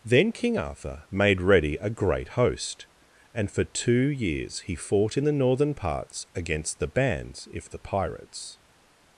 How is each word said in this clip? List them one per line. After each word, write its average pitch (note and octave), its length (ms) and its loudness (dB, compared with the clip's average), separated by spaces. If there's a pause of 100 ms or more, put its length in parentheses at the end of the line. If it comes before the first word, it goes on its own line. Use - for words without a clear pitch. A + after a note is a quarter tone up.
Then C#3 280 4
King A#3 260 -2
Arthur C#2+ 540 -6
made G2 320 4
ready E2+ 340 6
a G#2+ 140 -4
great E2 380 -2
host, - 580 -2 (480)
and G#2+ 160 -2
for G2 140 0
two B2 440 0
years F2 520 -4
he F#2+ 140 -6
fought G#2 440 0
in C#3 80 0
the D3+ 80 2
northern C#3 420 2
parts - 500 -6 (100)
against D#2+ 440 -4
the D#2 80 0
bands D2 680 -2
if - 160 -12
the - 100 -14
pirates. - 800 -6 (580)